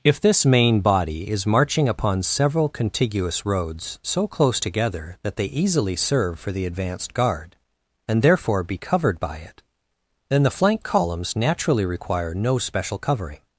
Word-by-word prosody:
If 145 -1 +4
this 210 -8 +5
main 120 -4 +6
body 95 -3 0
is 105 -2 -2
marching 145 +7 +3
upon 105 -4 -1
several 145 - +2
contiguous 105 - -2
roads 90 -2 -4
so 185 +4 -1
close 145 - +2
together 90 -6 -3
that 105 -1 -5
they 100 -3 -2
easily 145 - 0
serve 90 - 0
for 100 - -7
the 95 -1 -4
advanced 90 0 -6
guard, - - -2 0.5
and 110 0 +1
therefore 115 - +4
be 95 +2 -6
covered 135 - -1
by 80 -3 -6
it, 80 - -18 0.7
then 140 +1 +4
the 135 - +3
flank 205 +8 +1
columns 85 +3 -1
naturally 150 - +1
require 90 -1 -4
no 125 +6 0
special 100 -4 -4
covering. 90 - -4
105 Hz, 160 wpm, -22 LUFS, 90-140 Hz, 0.7 s, main